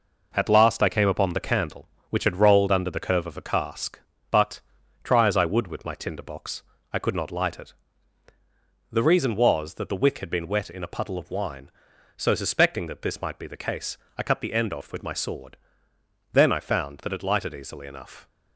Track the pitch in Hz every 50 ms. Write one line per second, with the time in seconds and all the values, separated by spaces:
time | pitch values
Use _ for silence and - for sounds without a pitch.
0 | _ _ _ _ _ _ - 101 98 - 107 107 110 113 - - 113 95 - 110
1 | 104 98 90 - 98 90 85 82 - - 123 107 87 80 - 76 - _ _ _
2 | _ _ - 110 - 107 90 90 104 104 101 101 101 95 98 92 90 87 76 82
3 | - - 92 90 82 85 73 - - - - 90 76 76 - - - - - -
4 | _ _ _ _ _ _ - 107 104 - - - _ _ _ _ _ _ _ _
5 | _ - 127 120 113 104 90 95 87 82 95 117 104 87 80 - - 80 78 _
6 | - - 80 76 71 - 76 76 _ - - - _ _ _ _ _ _ - 101
7 | - 120 98 87 80 - - 90 92 87 - - 80 - _ _ _ _ _ _
8 | _ _ _ _ _ - _ _ _ _ _ _ _ _ _ _ _ _ 113 113
9 | 117 151 180 180 135 123 107 98 120 113 87 78 78 78 - - 104 - 101 92
10 | 123 139 - - 98 85 90 85 82 82 101 104 101 - 82 95 87 - - -
11 | 107 - 95 90 85 _ 92 98 101 82 69 67 67 - _ _ _ _ _ _
12 | _ _ _ - - 123 107 95 101 - - - 170 - - 104 87 80 78 -
13 | - 95 - - - 80 78 _ 80 76 80 - - - 101 80 - - - _
14 | _ _ _ - 120 - 135 - - - - 113 117 101 78 71 - - - 87
15 | - 82 76 - - - 87 69 65 65 - _ _ _ _ _ _ _ _ _
16 | _ _ _ _ _ _ - 131 151 139 87 76 - - 113 92 73 71 73 -
17 | - 98 95 87 - 95 101 101 - 85 73 71 67 - - 73 69 69 69 67
18 | 67 - - - - _ _ _ _ _ _